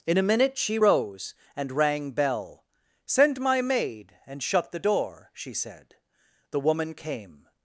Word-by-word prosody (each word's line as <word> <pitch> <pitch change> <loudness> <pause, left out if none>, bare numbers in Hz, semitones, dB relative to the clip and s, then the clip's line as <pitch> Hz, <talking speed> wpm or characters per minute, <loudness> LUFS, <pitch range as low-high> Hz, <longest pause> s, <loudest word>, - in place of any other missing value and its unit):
In 170 +2 +3
a 190 - +4
minute 255 +7 +3
she 220 -5 0
rose 105 - +2 0.2
and 140 -2 -5
rang 150 0 +1
bell. 140 0 -2 0.4
"Send 280 0 +5
my 260 0 +2
maid, 110 - -2
and 135 0 -9
shut 185 +3 +1
the 170 - -6
door," 165 - -1
she - - -10
said. - - -6 0.6
The 145 - 0
woman 160 +2 0
came. 110 - -10
155 Hz, 155 wpm, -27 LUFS, 135-220 Hz, 0.6 s, Send